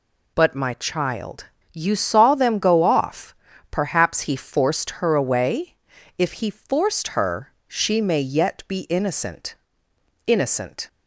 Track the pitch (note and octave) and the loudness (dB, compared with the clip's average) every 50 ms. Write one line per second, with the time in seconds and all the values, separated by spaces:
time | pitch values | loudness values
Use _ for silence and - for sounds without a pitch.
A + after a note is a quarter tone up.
0 | _ _ _ _ _ _ _ - E3 D#3+ - C#3 C3+ B2+ A#2+ _ - - - - | _ _ _ _ _ _ _ 2 2 2 2 -4 -6 -6 -6 _ -10 -8 -6 -4
1 | C#3 C3 A#2+ G2 - - - - - - _ _ _ _ _ E3 D#3+ F#3+ G#3+ F#3+ | -4 -4 -4 -6 -8 -12 -14 -16 -20 -20 _ _ _ _ _ -6 -2 -2 -2 -2
2 | - - - A3 A3 B3+ D4 C4+ C4 A#3+ A3 G3+ - F#3 F3 E3 E3 F#3+ C4 - | -2 2 6 6 6 6 6 4 2 0 0 2 4 4 6 6 4 4 4 2
3 | - - - - - - _ _ _ _ - - _ _ - - D3+ - - E3+ | 0 -2 -8 -16 -20 -20 _ _ _ _ -20 -20 _ _ -4 -4 -4 0 2 2
4 | E3 - - - - - C#3 - - - - D3+ C3 C3+ D#3 - - - - - | 2 2 2 -6 -4 -4 -4 -4 -6 -4 0 2 2 2 0 -2 -6 -8 -8 -4
5 | F#3 E3 D#3 D3 C#3 B2+ B2+ B2 B2 C3+ F#3 C#4+ F4+ _ _ _ _ _ _ - | -2 0 2 2 2 2 0 0 2 0 -2 -4 -6 _ _ _ _ _ _ -20
6 | - - _ - - F3 - - A3+ G#3+ - - _ - C4+ D4 F4+ G#4+ - - | -20 -20 _ -2 -2 -2 -2 -4 -4 -4 -6 -8 _ -2 0 2 2 0 0 -2
7 | - - - - G2+ F#2 F2 F#2+ C3 _ _ _ _ _ - - - - G#3+ A3+ | -6 -4 -2 0 0 0 -2 -4 -8 _ _ _ _ _ -6 -6 -2 0 0 0
8 | G#3+ F#3+ E3 D3 C3+ C3 C3+ D3+ E3+ G3 - - - _ F#3+ F#3+ - - E3 F3+ | 0 0 0 0 -2 0 0 0 0 0 -2 -8 -12 _ -8 -8 -4 -4 -2 -2
9 | G#3 G3+ - - - F#2+ E2 - - - - _ _ _ _ _ _ _ _ _ | -2 -2 -4 -4 -6 -6 -8 -10 -14 -16 -16 _ _ _ _ _ _ _ _ _
10 | _ _ _ _ _ - A#3 G3+ C3 - - - G2 - - - - - _ _ | _ _ _ _ _ 0 0 2 2 -2 -2 -6 -6 -10 -12 -14 -14 -14 _ _
11 | _ | _